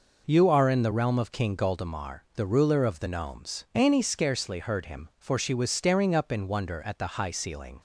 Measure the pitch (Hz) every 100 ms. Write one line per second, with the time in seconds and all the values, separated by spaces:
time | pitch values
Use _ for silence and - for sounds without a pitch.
0 | _ _ - 156 185 147 131 131 113 110
1 | 120 123 117 - 113 95 98 90 90 78
2 | 71 69 _ - 95 123 151 147 120 -
3 | 95 87 73 64 - - - 226 277 285
4 | - - 151 127 - 90 - 101 82 69
5 | 80 _ - 131 - 123 123 - 180 185
6 | 196 160 - 113 95 104 92 82 107 -
7 | 90 - 95 - 90 73 65 65